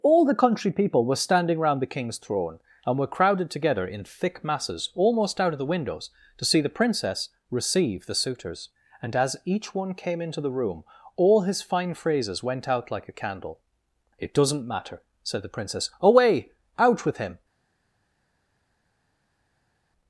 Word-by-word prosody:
All 325 +3 +8
the 280 -1 +3
country 215 -5 +3
people 200 -9 +2
were 135 +2 +1
standing 170 0 +2
round 150 -4 +2
the 130 - -4
King's 120 -5 -5
throne, 80 -1 -5 0.3
and 125 +1 +1
were 140 -1 0
crowded 185 -1 +2
together 150 - 0
in 100 +2 -10
thick 180 - -6
masses 150 - -3
almost 210 +1 +2
out 180 -3 +2
of 150 - -8
the 140 +4 -3
windows 170 -7 -4 0.3
to - - -5
see 165 - +6
the 145 - -2
Princess 220 - -1 0.2
receive 125 - 0
the - - -6
suitors; 130 -2 -3 0.3
and 120 0 -7
as 130 +2 +2
each 205 +3 -3
one 190 -1 -3
came 175 -1 -5
into 160 -2 -6
the 140 -2 -3
room 95 -12 -4 0.3
all 205 +5 +7
his 195 0 -1
fine 180 -2 -2
phrases 130 - -2
went 125 +1 -5
out 125 -2 -1
like - - -7
a - - -17
candle! - - -8 0.6
'It - - -10
doesn't 145 -3 +3
matter!' 120 - -8 0.2
said - - -4
the - - -13
Princess. - - -4
'Away! 235 +6 +6 0.2
out 240 +1 +5
with - - -1
him! - - -7
160 Hz, 165 wpm, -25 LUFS, 130-190 Hz, 0.6 s, All